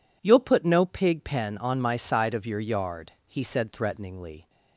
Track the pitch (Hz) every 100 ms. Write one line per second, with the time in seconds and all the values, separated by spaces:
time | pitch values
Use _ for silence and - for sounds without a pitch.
0 | _ _ 185 247 - 262 170 170 185 -
1 | 185 165 - 139 107 104 123 131 123 120
2 | - 117 113 113 107 104 110 104 92 85
3 | 80 _ _ - 127 135 107 - 107 101
4 | 98 92 85 78 _ _ _